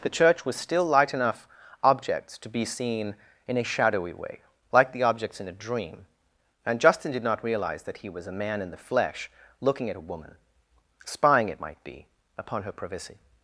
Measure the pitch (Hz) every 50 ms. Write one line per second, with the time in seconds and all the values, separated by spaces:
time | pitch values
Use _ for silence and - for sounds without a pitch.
0 | - 135 - - 165 165 170 - - 135 120 - - - 165 175 180 165 147 139
1 | 143 139 - 135 123 117 107 - - _ - - - - - _ - 131 139 131
2 | - - 87 76 - - - - - 113 110 117 113 - - - 127 120 117 110
3 | 107 104 101 _ - _ _ _ _ - 123 123 117 - - - 123 110 104 98
4 | 87 87 - - - - - - _ _ _ _ _ _ - 127 131 131 - 123
5 | 123 120 113 113 110 104 - - 101 92 90 98 104 113 123 117 95 78 - -
6 | 98 _ _ _ _ _ _ _ _ _ _ _ _ 117 117 117 160 160 170 -
7 | - 156 127 123 113 117 107 - - 117 113 107 95 82 78 78 - - 95 -
8 | - 101 85 90 85 98 92 98 104 104 107 104 95 87 82 - - - 123 127
9 | 104 78 - - - - _ _ - _ _ _ 120 135 139 - 131 110 90 -
10 | 80 87 87 80 76 - - _ _ _ _ _ _ _ _ _ _ _ _ _
11 | - - - - - 147 143 127 110 98 80 - 80 78 73 _ _ - 64 71
12 | - _ _ _ _ _ _ - - - 123 107 98 104 - - 101 87 95 87
13 | - - - _ _ _ _ _